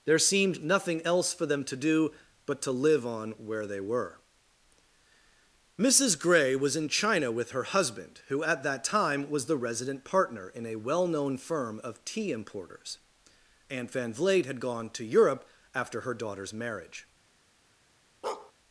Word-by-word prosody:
There 160 Hz, +2 st, +5 dB
seemed 190 Hz, +1 st, +5 dB
nothing 175 Hz, -1 st, +1 dB
else 175 Hz, +1 st, +2 dB
for 170 Hz, -1 st, -3 dB
them 145 Hz, -2 st, -1 dB
to 135 Hz, +1 st, -5 dB
do 155 Hz, +2 st, +2 dB, 0.3 s
but 140 Hz, -1 st, -4 dB
to 135 Hz, -, -1 dB
live 145 Hz, +1 st, +3 dB
on 110 Hz, -2 st, -6 dB
where 110 Hz, -1 st, -7 dB
they 100 Hz, -1 st, -7 dB
were. 95 Hz, -, -4 dB, 1.6 s
Missus 255 Hz, 0 st, +7 dB
Gray 165 Hz, -7 st, +5 dB
was 140 Hz, +2 st, +1 dB
in 155 Hz, -2 st, -2 dB
China 210 Hz, -, +3 dB
with 120 Hz, +1 st, -4 dB
her 125 Hz, -1 st, -3 dB
husband, 185 Hz, +7 st, -1 dB
who 140 Hz, +3 st, -2 dB
at 165 Hz, +1 st, +1 dB
that 140 Hz, -3 st, -2 dB
time 145 Hz, -9 st, +1 dB
was 150 Hz, -2 st, -2 dB
the 160 Hz, -1 st, 0 dB
resident 125 Hz, +2 st, -5 dB
partner 120 Hz, -, 0 dB
in 115 Hz, -, -11 dB
a 110 Hz, -1 st, -7 dB
well 150 Hz, +12 st, 0 dB
known 140 Hz, -5 st, -1 dB
firm 130 Hz, -6 st, -5 dB
of 120 Hz, -1 st, -12 dB
tea 220 Hz, -4 st, -4 dB
importers. 110 Hz, -, -10 dB, 0.7 s
Aunt 125 Hz, -3 st, -7 dB
Van 125 Hz, -3 st, -4 dB
Vliet 185 Hz, -, +3 dB
had 135 Hz, -3 st, -8 dB
gone 115 Hz, -2 st, -6 dB
to 115 Hz, +1 st, -8 dB
Europe 110 Hz, -, +4 dB, 0.3 s
after -, -, -4 dB
her 125 Hz, -1 st, -4 dB
daughter's 100 Hz, -4 st, -8 dB
marriage. 115 Hz, +1 st, -9 dB
140 Hz, 160 wpm, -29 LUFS, 120-165 Hz, 1.6 s, Missus